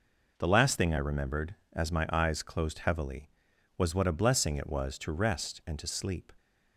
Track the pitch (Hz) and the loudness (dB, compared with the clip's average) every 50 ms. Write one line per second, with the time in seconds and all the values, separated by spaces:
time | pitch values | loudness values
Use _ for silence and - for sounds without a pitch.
0 | _ _ _ _ _ _ _ _ 87 85 95 110 135 131 - - 95 85 80 71 | _ _ _ _ _ _ _ _ 4 6 6 6 6 4 4 2 2 2 4 2
1 | 69 73 73 71 69 65 76 76 78 82 95 _ _ _ - - 82 82 85 80 | 0 0 0 -2 -2 -2 -2 -4 -4 -6 -8 _ _ _ -4 -4 -2 0 0 0
2 | 78 - - 82 82 82 78 - - - - 82 80 80 - - - 90 85 80 | 0 0 2 2 2 2 0 -2 -6 -6 -4 -2 -2 -2 -4 -2 -2 -2 0 0
3 | 73 67 65 67 73 _ _ _ _ _ _ _ _ _ _ - 92 85 85 95 | -4 -6 -8 -12 -14 _ _ _ _ _ _ _ _ _ _ 0 0 2 2 2
4 | 95 92 80 78 104 120 127 - - 78 73 71 - - 76 69 67 67 67 - | 2 2 2 4 4 4 4 4 0 0 -2 -4 -4 -4 -4 -4 -4 -4 -6 -8
5 | - - 80 82 104 113 90 73 - - - - _ - 78 73 - - - - | -8 -6 -2 0 0 0 0 -2 -6 -10 -10 -12 _ -8 -8 -6 -6 -8 -8 -6
6 | - 98 92 - - - - - _ _ _ _ _ _ _ | -6 -6 -6 -6 -10 -16 -20 -20 _ _ _ _ _ _ _